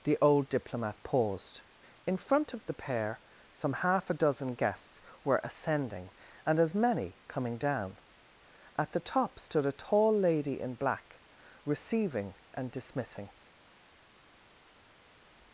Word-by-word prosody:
The 150 0 +3
old 145 -2 +6
diplomat 115 -5 -3
paused. 110 - -1 0.5
In 185 +1 +1
front 280 +8 +1
of 235 - -9
the - - -4
pair 115 -4 -4 0.3
some 150 -3 -1
half 180 +7 +1
a - - +2
dozen 140 -5 +1
guests - - -1 0.2
were - - +3
ascending, 120 - +2 0.3
and 155 +1 +3
as 165 +2 +4
many 235 +3 +1
coming 120 -4 -4
down. 120 -7 -2 0.8
At 155 0 -1
the 175 - 0
top 255 +5 0
stood 155 -3 +1
a 140 - +1
tall 215 +5 +4
lady 155 -8 +2
in 125 0 -5
black, - - -3 0.4
receiving 145 - +1 0.2
and 130 -3 -6
dismissing. 115 -6 -1
145 Hz, 125 wpm, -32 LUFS, 120-180 Hz, 0.8 s, old